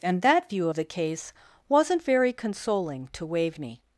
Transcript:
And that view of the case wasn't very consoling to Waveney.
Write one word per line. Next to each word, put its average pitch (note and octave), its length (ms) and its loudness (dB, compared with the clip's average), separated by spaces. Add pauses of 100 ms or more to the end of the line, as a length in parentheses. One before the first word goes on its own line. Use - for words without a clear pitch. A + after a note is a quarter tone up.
And F3+ 180 0
that D4 280 4
view F3+ 200 -2
of D#3+ 80 0
the D#3+ 100 -2
case D#3+ 480 -6 (360)
wasn't D#4 340 4
very B3+ 300 2
consoling F#3+ 800 -4
to E3+ 140 -10
Waveney. D#3 560 -4 (140)